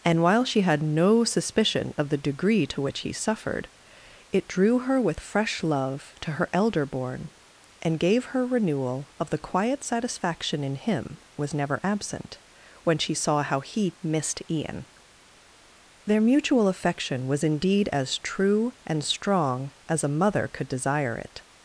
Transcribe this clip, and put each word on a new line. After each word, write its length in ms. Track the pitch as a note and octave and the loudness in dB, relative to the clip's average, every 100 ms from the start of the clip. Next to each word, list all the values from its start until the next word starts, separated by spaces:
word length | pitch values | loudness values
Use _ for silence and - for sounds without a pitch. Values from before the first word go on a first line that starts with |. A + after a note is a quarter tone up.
And 200 | F3 E3 | 4 4
while 200 | E3+ A3 | 6 4
she 180 | B3+ A3 | 4 2
had 200 | F3+ D3+ | 2 2
no 420 | D#3 D#3 F#3 A3+ | 2 4 4 4
suspicion 680 | A#3 F#3 - - G#3+ B2 B2+ - | 4 0 0 0 0 0 -4 -4
of 120 | D3 | -2
the 80 | D3 | 0
degree 480 | D3 C3+ F#3 A3 C#3 | -2 0 2 2 2
to 140 | - | -2
which 200 | C#3 - | -4 -4
he 120 | D#3 | -8
suffered, 560 | - - A3 - - - - - - - - - | -4 -4 -2 -4 -6 -8 -18 -20 -20 -20 -20 -2
it 160 | F#3+ - | -2 0
drew 320 | F3+ G3+ B3 | 2 4 4
her 200 | B3+ C4+ | 2 2
with 200 | G#3 - | 2 -2
fresh 440 | - G3+ G#3+ - | -2 -2 0 -2
love 520 | E3 C#3+ C3+ C3+ - - | 0 0 -2 -6 -12 -10
to 100 | - | -8
her 180 | D3+ - | -4 0
elder 320 | F3 A3 F3 | 2 2 0
born, 440 | C#3 C3+ B2+ B2+ D#3 - - - - - | -2 -4 -6 -8 -12 -16 -20 -20 -20 -4
and 180 | E3+ D#3+ | -2 0
gave 260 | E3+ A#3 | 2 2
her 200 | - C4 | 0 -2
renewal 640 | B3 B3 F#3+ C#3+ B2+ C3 D3 - | 0 2 2 0 -2 -4 -8 -8
of 100 | A3+ | -4
the 80 | D#3 | -4
quiet 460 | - F3+ A3+ C#4 | -2 -2 0 -2
satisfaction 800 | - A#3 A#3+ - F3+ D#3+ - D3+ | -4 -4 -4 -4 -4 -4 -4 -4
in 120 | C#3 | -4
him 440 | C3+ - D#3+ - D3 - - | -4 -2 -2 -4 -12 -14 -6
was 140 | C#3+ | -4
never 260 | D3 C#3+ C3+ | -2 0 0
absent, 560 | F#3 G#3 - - - - - - - - | 0 -2 -4 -10 -10 -16 -20 -20 -20 -4
when 140 | - D#3 | 0 0
she 160 | - | 0
saw 300 | D#3 - D3 | -2 0 0
how 160 | C#3 C#3 | 0 -2
he 320 | - A3+ F#3+ - | -2 -2 -2 -2
missed 400 | D#3+ D#3 - - - | -2 0 -2 -6 -4
Ian. 380 | D#3+ - - - - - - - - - - - - - - - | -4 -4 -8 -12 -20 -20 -20 -20 -20 -20 -20 -20 -20 -20 -12 0
Their 160 | G#3+ | 4
mutual 460 | A3 C#4+ - C4 G3+ | 6 4 4 4 4
affection 580 | F#3 F3 E3+ - C3 C3 | 2 -2 -2 -4 -4 0
was 180 | C#3+ | 0
indeed 460 | D#3+ D3+ F3+ G3+ G3+ | 2 2 2 2 2
as 280 | C#3+ C3+ - | 0 -2 -6
true 540 | - - G3 G#3 A#3 - - | -6 0 2 2 0 -6 -4
and 180 | D#3 | -4
strong 680 | C#3 - - F#3+ C#3+ B2+ C#3 - - | -2 -4 0 2 2 -2 -6 -12 -4
as 140 | E3 | -2
a 60 | C#3+ | 0
mother 380 | D3 G#3 D#3 A2+ | 2 2 2 -4
could 200 | - C3+ | -6 -6
desire 500 | C3 C3+ D3 C3 - | -2 0 0 -2 -4
it. 240 | - - - - | -10 -18 -20 -20